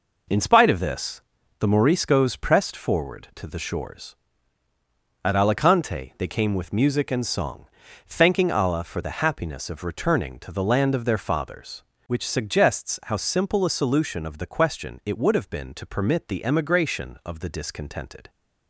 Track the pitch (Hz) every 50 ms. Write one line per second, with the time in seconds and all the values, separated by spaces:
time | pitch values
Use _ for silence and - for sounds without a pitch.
0 | _ _ _ _ _ _ - 104 - - 233 226 240 196 110 85 87 78 65 -
1 | - - - - _ _ _ _ _ _ _ _ - 104 104 104 110 143 180 -
2 | - - 147 135 135 123 - - - - 156 185 - - - - - - 104 85
3 | 71 67 58 - - - _ - - 78 80 82 - - 90 78 64 50 50 -
4 | - - - _ _ _ _ _ _ _ _ _ _ _ _ _ _ _ _ _
5 | _ _ _ _ - 95 95 98 101 107 107 - - 165 196 180 - - 90 69
6 | 65 - _ - 95 82 - - 107 104 101 92 87 - - 104 131 147 135 147
7 | 135 - 135 123 117 - - 104 80 67 - - - _ _ _ - - - -
8 | _ - - - 165 180 180 - 180 175 - 101 95 92 87 85 85 - - 90
9 | 82 78 80 - 151 160 147 - 98 82 69 67 - - 82 - - 87 - -
10 | - 170 170 123 78 65 64 65 - - 85 98 92 101 120 135 139 139 135 127
11 | 117 120 113 101 - - 87 76 67 - - - - - - - _ _ _ _
12 | _ - 123 120 - - - 135 110 101 - 190 196 135 - - - - - -
13 | - - 113 98 - - - 185 196 185 - 202 190 165 - - 151 123 131 151
14 | 160 - - 85 80 80 76 78 90 - - - 160 156 - - - 65 58 60
15 | _ 104 98 101 123 190 226 180 104 _ - 76 67 65 67 - - - - -
16 | 98 107 156 170 _ - 98 82 - 123 143 160 156 147 175 180 170 - - -
17 | 69 64 64 - _ - 85 80 - 82 - 80 76 - - - 76 73 - -
18 | 67 - - - - - _ _ _ _ _ _ _